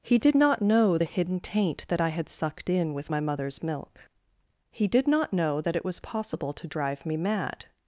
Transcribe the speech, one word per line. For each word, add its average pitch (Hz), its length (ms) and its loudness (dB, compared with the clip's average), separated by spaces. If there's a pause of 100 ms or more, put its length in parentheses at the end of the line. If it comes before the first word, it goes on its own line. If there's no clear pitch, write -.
He 240 140 4
did 277 180 4
not 285 280 4
know 208 360 4
the 165 100 2
hidden 180 340 -2
taint 196 500 -2
that 175 120 0
I 165 80 2
had 160 200 -4
sucked - 400 -6
in 175 240 0
with 143 180 -6
my 151 120 -2
mother's 143 420 -4
milk. 160 380 -6 (680)
He 208 180 -2
did 254 180 4
not 302 260 2
know 156 280 0
that 165 160 -2
it - 80 -2
was 180 160 -4
possible - 520 -6
to - 140 -10
drive 143 400 -6
me 156 100 -2
mad. 180 500 -4 (220)